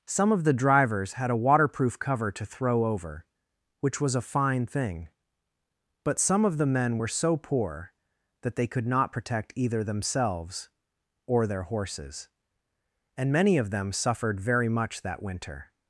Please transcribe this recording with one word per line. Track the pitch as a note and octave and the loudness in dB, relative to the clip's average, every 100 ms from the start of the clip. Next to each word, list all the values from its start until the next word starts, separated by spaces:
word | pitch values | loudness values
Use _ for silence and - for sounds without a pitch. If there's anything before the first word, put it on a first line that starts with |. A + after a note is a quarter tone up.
Some | - - G3+ | -6 0 2
of | G#3+ | 4
the | D#3 | 4
drivers | B2+ C3+ C#3 C3 G#2 F#2+ | 4 6 6 4 0 -4
had | - B2+ | -4 -2
a | |
waterproof | A#2 B2 D3+ D3+ - B2+ - | 0 4 4 4 2 0 0
cover | - B2+ G#2+ | -4 -2 -2
to | - | -4
throw | G#2 - B2+ A#2+ | -10 -2 0 2
over, | A2+ G#2 E2+ D2+ - _ _ _ _ _ | 2 -2 -6 -12 -16 _ _ _ _ _
which | C#3 - | -4 0
was | D3 | 0
a | B2 | 0
fine | - C#3+ C#3 B2+ | -2 0 2 0
thing; | A#2 C#3+ A#2+ E2 D#2+ _ _ _ _ _ _ _ _ _ | -2 -2 -4 -6 -12 _ _ _ _ _ _ _ _ _
but | - - | -4 0
some | - G3 | 2 2
of | G#3+ D#3 | 2 2
the | |
men | C#3+ C3 B2 | 2 2 0
were | A2+ A2+ | 0 -2
so | - E3 D#3 | 0 0 0
poor | - C3+ F#2+ D2+ F2 _ _ _ _ _ | 0 -2 -2 -6 -14 _ _ _ _ _
that | B2 B2 | -6 -2
they | A#2+ | -2
could | C3 A#2 | -2 0
not | B2+ C3+ | 0 0
protect | - - A2+ - - | -4 -4 -6 -6 -4
either | B2 A2+ | -2 0
themselves | G#2+ G#2 G2 C#3 A#2 F2 E2+ - - _ _ _ _ _ - | -2 -4 -2 0 0 -2 -8 -12 -16 _ _ _ _ _ 0
or | A#2+ A2 | 0 2
their | F#2+ | -2
horses, | F2+ A2 G2 - C#2 - - _ _ _ _ _ _ _ _ - | -4 -4 -6 -8 -12 -14 -18 _ _ _ _ _ _ _ _ -4
and | C3 | 0
many | D3 G3+ E3+ | 4 4 4
of | G#2 | 2
them | G2+ G2 | -2 -2
suffered | G2 B2+ A2+ A2+ G2 | -2 -2 0 -2 -2
very | G#2 B2 A#2 | 0 2 2
much | A2+ A2+ - | 0 -2 -6
that | F#2+ F2 | -8 -8
winter. | G2+ F#2 - C#2 - _ | -8 -8 -10 -12 -14 _